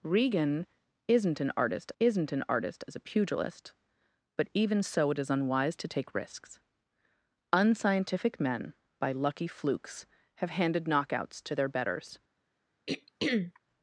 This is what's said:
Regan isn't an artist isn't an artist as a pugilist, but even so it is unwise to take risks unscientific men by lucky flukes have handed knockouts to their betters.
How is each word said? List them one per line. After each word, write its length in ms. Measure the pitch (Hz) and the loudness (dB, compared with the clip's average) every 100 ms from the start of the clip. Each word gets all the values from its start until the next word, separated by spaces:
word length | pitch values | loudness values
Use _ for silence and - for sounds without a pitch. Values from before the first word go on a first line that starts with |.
Regan 600 | 160 196 262 190 147 147 175 _ _ _ - | 2 2 4 2 2 0 -4 _ _ _ 2
isn't 320 | 233 196 147 | 4 4 0
an 120 | 139 | -2
artist 360 | - 120 - - - | 0 0 -2 -8 0
isn't 320 | 233 202 151 | 2 2 0
an 120 | 139 - | -2 0
artist 360 | 123 - - - | 0 -2 -8 -12
as 80 | |
a 60 | - | -12
pugilist, 720 | - 214 202 - - - - _ _ _ _ _ _ - | -2 0 2 0 -2 -6 -20 _ _ _ _ _ _ -4
but 120 | 151 | -2
even 300 | 196 214 208 | 2 2 2
so 280 | 190 - 147 | 0 2 2
it 80 | 143 | 2
is 120 | 139 | 0
unwise 460 | 139 135 131 139 - | 0 2 2 0 -2
to 120 | 170 | -6
take 260 | 143 - | -6 -4
risks 440 | 101 - - - - _ _ _ _ _ _ _ _ _ | -8 -8 -14 -18 -20 _ _ _ _ _ _ _ _ _
unscientific 840 | 180 208 226 208 196 190 185 233 - | 4 4 2 2 2 0 -2 -4 -2
men 320 | 139 120 - - _ _ | -2 -2 -8 -14 _ _
by 140 | 135 | -4
lucky 340 | 131 143 - 170 | 0 -2 -2 -8
flukes 600 | - 147 123 - - - _ _ - | -4 -2 -2 -6 -16 -18 _ _ -8
have 120 | 170 | -6
handed 360 | 160 170 165 | 0 0 0
knockouts 580 | 160 147 143 120 - - | 2 0 0 -4 -4 -10
to 120 | - | -6
their 140 | 139 139 | -2 -2
betters. 500 | 131 113 87 - - _ _ _ _ _ _ - 135 _ _ - 233 175 _ _ _ | -2 -2 -4 -8 -20 _ _ _ _ _ _ -8 -8 _ _ 0 0 -2 _ _ _